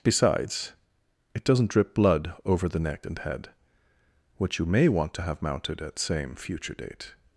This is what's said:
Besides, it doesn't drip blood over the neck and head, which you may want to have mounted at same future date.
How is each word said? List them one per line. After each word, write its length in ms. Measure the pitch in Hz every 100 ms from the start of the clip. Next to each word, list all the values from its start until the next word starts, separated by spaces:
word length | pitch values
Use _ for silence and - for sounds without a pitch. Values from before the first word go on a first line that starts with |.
Besides, 680 | 120 - 113 - - - - _ _ _ _ _ _
it 80 | -
doesn't 260 | - 127 110
drip 240 | 110 98
blood 400 | - 101 80 82 -
over 240 | - 90 87
the 120 | 82
neck 280 | 80 73
and 140 | - 82
head, 300 | 78 - - _ _ _ _ _ _ _ _ _
which 200 | 95 -
you 80 |
may 220 | 85 101 165
want 260 | 90 76
to 80 | -
have 200 | 80 76
mounted 400 | 76 69 - 76
at 160 | 78 -
same 380 | - 80 67 64
future 380 | - 90 -
date. 420 | - - - - - _